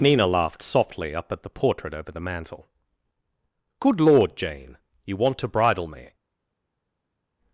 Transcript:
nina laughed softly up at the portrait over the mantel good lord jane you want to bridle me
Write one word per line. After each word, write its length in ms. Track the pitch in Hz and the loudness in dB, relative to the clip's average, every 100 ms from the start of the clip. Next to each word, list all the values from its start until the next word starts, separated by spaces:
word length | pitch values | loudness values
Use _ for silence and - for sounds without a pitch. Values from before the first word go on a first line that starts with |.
nina 240 | 135 139 | 4 4
laughed 380 | 95 90 82 - | 2 2 -2 -4
softly 500 | - 131 - - 80 | -2 -2 -2 -6 -8
up 180 | 78 - | -8 -8
at 120 | 90 | -12
the 60 | - | -10
portrait 440 | - 131 104 78 | -4 -2 -2 -8
over 180 | 76 80 | -12 -12
the 160 | 82 87 | -10 -8
mantel 400 | 90 82 65 _ _ _ _ _ _ _ _ _ _ _ _ | -8 -10 -18 _ _ _ _ _ _ _ _ _ _ _ _
good 220 | 277 196 | 0 4
lord 340 | 156 143 95 | 6 6 4
jane 440 | - 87 71 67 - _ _ | -2 -8 -8 -18 -20 _ _
you 100 | - | -10
want 220 | 95 127 131 | -2 -2 -2
to 100 | 110 | -4
bridle 380 | 110 113 90 | 2 2 0
me 240 | 85 69 60 _ _ _ _ _ _ _ _ _ _ _ _ _ _ | -6 -12 -20 _ _ _ _ _ _ _ _ _ _ _ _ _ _